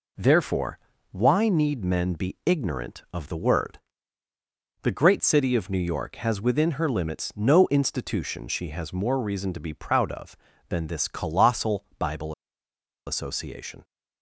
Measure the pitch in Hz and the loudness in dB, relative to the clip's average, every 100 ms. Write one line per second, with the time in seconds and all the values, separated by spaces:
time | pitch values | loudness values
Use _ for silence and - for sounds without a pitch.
0 | _ - 98 165 - 78 62 - _ _ | _ 0 4 4 4 -2 -4 -8 _ _
1 | _ 92 117 180 226 170 151 139 90 90 | _ 2 4 4 4 2 2 0 0 2
2 | 90 82 92 - - 175 104 67 60 - | 0 -2 -4 -2 -2 0 -2 -4 -6 -12
3 | _ - 71 82 107 90 50 - _ _ | _ -10 -6 -2 2 2 0 -12 _ _
4 | _ _ _ _ _ _ _ _ 123 98 | _ _ _ _ _ _ _ _ -4 4
5 | 160 202 - 151 131 123 87 95 87 76 | 4 4 2 2 4 0 0 0 0 -2
6 | 55 - 113 101 113 123 160 139 160 107 | -6 -4 -2 0 0 2 0 0 -2 0
7 | 80 78 - - 110 165 - 143 139 - | -2 -4 -8 -2 4 6 6 4 2 -4
8 | - 92 73 - 58 - 82 82 80 90 | -4 -4 -4 -8 -8 -6 -6 -6 -6 -2
9 | 107 135 107 101 95 82 80 76 - 131 | 0 0 -2 -2 -2 -4 -6 -10 -2 0
10 | 92 - - - _ _ _ 87 80 82 | 0 -4 -12 -20 _ _ _ -4 -2 -4
11 | - - 85 85 113 117 110 101 _ _ | -6 -4 -2 4 4 4 -4 -4 _ _
12 | 80 76 78 78 _ _ _ _ _ _ | -6 -4 -8 -10 _ _ _ _ _ _
13 | - - 69 - 76 60 - - - _ | -10 -8 -6 -8 -8 -12 -14 -16 -20 _
14 | _ _ | _ _